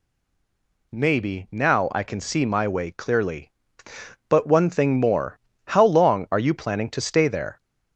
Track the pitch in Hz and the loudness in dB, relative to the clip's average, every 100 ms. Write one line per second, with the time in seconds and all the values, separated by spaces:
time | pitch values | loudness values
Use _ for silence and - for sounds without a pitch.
0 | _ _ _ _ _ _ _ _ _ 113 | _ _ _ _ _ _ _ _ _ -2
1 | 147 139 101 95 92 107 151 123 92 - | 0 0 -2 -6 -10 -2 2 2 0 -4
2 | 101 104 - 160 120 101 107 92 87 - | -6 -8 -6 -2 0 0 -2 -4 -6 -10
3 | - 120 95 78 69 _ _ _ - - | -2 0 0 -6 -14 _ _ _ -20 -20
4 | - - _ 156 151 156 175 170 139 131 | -20 -20 _ 2 4 2 2 0 0 2
5 | 120 92 65 - _ _ - 185 220 160 | 2 0 -4 -12 _ _ -2 4 4 6
6 | 175 101 90 101 131 160 113 101 113 - | 4 2 -2 -2 0 -2 -4 -4 -4 -6
7 | - 160 156 92 60 - _ _ _ | -2 0 0 -2 -8 -12 _ _ _